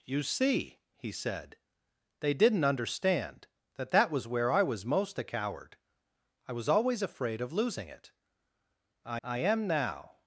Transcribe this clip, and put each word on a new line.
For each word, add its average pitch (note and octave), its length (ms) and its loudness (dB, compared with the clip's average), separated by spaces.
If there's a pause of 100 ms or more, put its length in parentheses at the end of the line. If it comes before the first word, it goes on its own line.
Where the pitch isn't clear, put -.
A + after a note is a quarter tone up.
"You C#3 200 -2
see," A#3 560 0 (140)
he - 180 -6
said, E2+ 460 -6 (640)
"they D3 120 2
didn't F#3+ 300 4
understand C3 840 0 (300)
that C3 160 -4
that G3+ 180 6
was C3 180 -2
where A#2+ 240 0
I F3+ 120 4
was A2+ 200 -2
most D#3+ 360 0
a A2+ 40 -6
coward. G2+ 540 -6 (720)
I B2+ 60 -6
was A#2+ 140 -2
always G#3+ 360 4
afraid A2+ 360 -4
of B2 140 -4
losing F3+ 340 -2
it. - 240 -18 (960)
I A#2 180 -6
I B2 160 -4
am G#3 300 0
now." A#2 480 -2 (100)